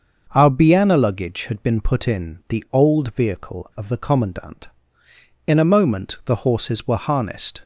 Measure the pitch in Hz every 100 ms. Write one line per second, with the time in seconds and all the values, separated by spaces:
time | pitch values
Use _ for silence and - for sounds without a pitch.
0 | _ _ _ 131 147 131 156 180 202 165
1 | 110 95 87 - - 113 123 113 - 123
2 | - 101 82 80 _ 113 - 135 151 156
3 | 127 - 113 90 - 90 - - 101 120
4 | - 139 104 85 80 - - _ _ _
5 | _ - _ _ - 156 160 202 175 95
6 | 95 - - 117 131 113 - 117 - 113
7 | - 143 107 - - -